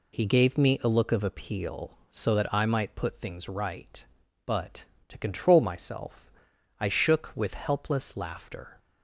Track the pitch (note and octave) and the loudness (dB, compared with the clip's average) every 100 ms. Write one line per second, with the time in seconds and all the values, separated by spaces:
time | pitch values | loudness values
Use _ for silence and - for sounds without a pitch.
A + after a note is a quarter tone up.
0 | _ - G#2 B2+ B2+ - C#3 C3+ A#2+ A2+ | _ -4 2 4 4 4 4 4 2 2
1 | A2 A2+ G2+ - - G2+ F2 E2+ F2 - | 2 0 -2 -6 -10 -6 -6 -8 -12 -14
2 | _ - - G#2 G#2 G#2 A2 A2+ G#2 - | _ -4 0 2 2 0 2 0 -2 -4
3 | A#2+ - G#2 F2 F#2 G2 G2+ F2 - - | -6 -4 -10 -8 -8 -6 -6 -8 -14 -20
4 | - _ _ _ - G#2 - - - _ | -20 _ _ _ -4 -4 -4 -16 -18 _
5 | _ - G#2+ - - F3 G2+ E2+ - - | _ -8 -6 0 6 6 6 -4 -6 -6
6 | - - - - _ _ _ _ G#2 - | -12 -16 -20 -20 _ _ _ _ -2 2
7 | - D#3+ - - G#2 - - C#3+ - C#3 | 2 2 0 -4 -4 -4 -2 -2 0 -2
8 | - - E2+ E2 - - - - _ _ | -2 -6 -8 -10 -12 -14 -14 -20 _ _